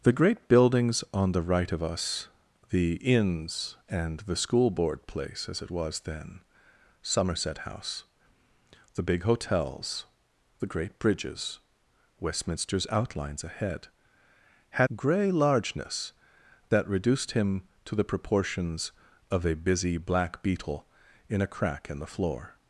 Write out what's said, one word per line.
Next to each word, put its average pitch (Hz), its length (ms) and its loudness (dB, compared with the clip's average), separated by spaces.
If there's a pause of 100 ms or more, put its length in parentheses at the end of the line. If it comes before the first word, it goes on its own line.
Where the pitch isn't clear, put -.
The 123 100 8
great 180 340 4
buildings 123 560 6 (100)
on 95 180 4
the 90 120 2
right 90 280 2
of 82 120 -2
us, - 440 -4 (440)
the 85 240 2
Inns 95 800 0 (100)
and 82 340 -4
the 101 140 -4
School 120 360 2
Board 82 340 -2
place, - 420 -8
as 90 140 -10
it 82 80 -12
was 82 300 -4
then, 78 420 -10 (640)
Somerset 92 560 -2 (100)
House, - 360 -10 (880)
the 98 80 -2
big 90 180 0
hotels, 90 840 -2 (500)
the - 80 -6
great 82 320 -6
bridges, - 600 -2 (600)
Westminster's 87 680 -2
outlines 76 560 -4
ahead, 87 440 -6 (840)
had 127 260 2
grey 185 380 2
largeness 143 800 0 (560)
that 104 180 4
reduced 104 460 0
him 98 340 0 (180)
to 110 120 -4
the 104 80 2
proportions 90 880 -2 (400)
of 90 120 0
a 82 120 2
busy 87 400 0
black 87 460 -2
beetle 87 440 -4 (420)
in 101 120 0
a 95 60 0
crack - 440 -6
in 71 80 -8
the 78 140 -12
floor. 80 440 -4 (140)